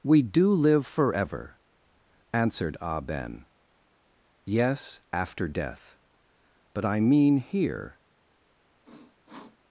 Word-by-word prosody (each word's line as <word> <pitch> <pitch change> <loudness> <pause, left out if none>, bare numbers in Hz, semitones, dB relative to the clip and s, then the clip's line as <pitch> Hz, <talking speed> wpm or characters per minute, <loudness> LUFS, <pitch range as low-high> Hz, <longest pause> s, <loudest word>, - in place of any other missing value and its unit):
"We 150 +2 +7
do 170 - +3
live 150 -5 +4
forever," - - -2 0.7
answered 110 -10 -1
Ah 80 -2 -4
Ben. 65 -4 -9 1.0
"Yes, 120 +7 -1
after - - -3
death; - - -8 0.8
but 105 +1 -4
I 105 0 0
mean 145 +5 +6
here!" 160 +9 -4
120 Hz, 85 wpm, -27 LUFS, 100-145 Hz, 1.0 s, We